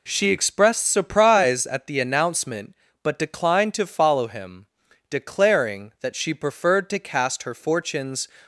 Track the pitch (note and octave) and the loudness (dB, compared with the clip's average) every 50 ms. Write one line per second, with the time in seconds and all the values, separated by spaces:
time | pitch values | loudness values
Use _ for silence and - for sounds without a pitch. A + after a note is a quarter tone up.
0 | _ - - - G3+ G3 F#3+ - - - _ - G3+ A3 A3+ - - - - G#3 | _ -6 -4 0 2 2 2 2 0 -4 _ 4 4 4 4 0 -2 0 0 0
1 | F3+ _ - G3+ G#3+ A3+ A3+ G3+ F3 B2+ B2+ A#2+ - - B2+ C3+ _ - D3 C3+ | -2 _ 2 4 6 6 6 6 4 4 2 0 -4 -6 -6 -8 _ -6 -4 -4
2 | B2 B2+ C3+ C#3+ D#3+ F3 E3 - - C3+ A2+ G#2 G2+ - _ _ _ _ _ _ | -2 0 0 0 0 0 -2 -4 -6 -6 -8 -10 -10 -14 _ _ _ _ _ _
3 | _ D3+ C#3+ - D#3+ D3+ - - F3 E3+ F3 F#3+ G#3+ G#3+ G3+ - G3+ F3 - - | _ -4 -2 -2 -6 -6 -6 -2 0 2 2 2 2 0 -2 -4 -6 -4 0 2
4 | D#3+ D#3 D3 C3+ A#2+ A2+ G#2+ G#2+ F#2+ F#2 F2+ F#2 G2+ _ _ _ _ _ _ _ | 4 4 4 2 -2 -4 -8 -12 -14 -14 -16 -20 -20 _ _ _ _ _ _ _
5 | _ _ C#3+ C#3 _ - - - G3 G#3+ G#3 D#3+ B2+ G#2+ G2+ G2 G2+ G#2+ _ _ | _ _ -6 -6 _ -6 0 2 4 4 4 2 2 -2 -6 -10 -14 -18 _ _
6 | - B2+ - - - D#3+ D#3 - - C#3+ - - - F3 F#3 G3 F#3 _ G3+ G3 | -8 -8 -6 -6 -6 -6 -6 -4 -6 -8 -6 0 2 2 2 2 0 _ -8 -8
7 | - - - C3+ B2+ C3 - - - B2+ A#2 - - D#3 D#3+ E3+ E3 - - D3 | -8 -4 -2 0 0 0 -4 -6 -10 -12 -12 -6 -2 -2 -2 -2 -2 -4 -6 -6
8 | C3+ C3+ C3+ B2 - _ _ - - | -6 -6 -8 -8 -10 _ _ -20 -20